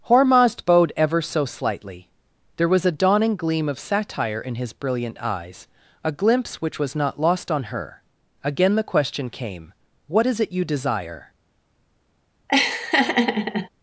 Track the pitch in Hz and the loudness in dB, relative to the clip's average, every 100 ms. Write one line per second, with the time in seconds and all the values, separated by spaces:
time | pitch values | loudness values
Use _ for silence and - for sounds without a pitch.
0 | - 247 269 254 247 - - 175 165 - | 6 6 6 6 4 2 4 6 6 2
1 | 156 165 - 160 135 - 123 104 98 90 | 0 0 0 -2 -2 -2 -4 -4 -10 -14
2 | - _ _ _ _ - 170 185 180 151 | -18 _ _ _ _ -2 2 2 2 2
3 | 190 208 226 202 160 160 151 135 - 202 | 2 4 2 0 -2 0 -2 -4 -2 -2
4 | 208 - 117 110 127 117 120 - 135 123 | -2 -4 -4 -4 -6 -6 -6 -6 -4 -2
5 | 120 - 117 95 87 95 - _ _ _ | -4 -6 -6 -6 -8 -18 -20 _ _ _
6 | 160 147 208 247 233 - 160 - 143 151 | -8 0 2 2 -2 -6 -6 -4 -4 -2
7 | 143 139 160 180 - 151 110 117 73 - | -2 0 0 0 -2 -4 -4 -8 -8 -14
8 | _ _ _ _ 147 143 185 214 214 160 | _ _ _ _ -6 0 2 2 0 0
9 | 143 - 127 - 117 90 80 _ _ _ | 0 -6 -8 -8 -8 -8 -14 _ _ _
10 | - 180 233 220 220 180 156 147 131 107 | -2 0 0 0 -2 -2 -2 -2 -2 -4
11 | 85 80 - _ _ _ _ _ _ _ | -6 -12 -18 _ _ _ _ _ _ _
12 | _ _ _ _ _ 269 - - - 302 | _ _ _ _ _ 0 0 -4 -2 0
13 | 247 - 240 214 202 196 - _ | 2 0 0 -2 -4 -6 -6 _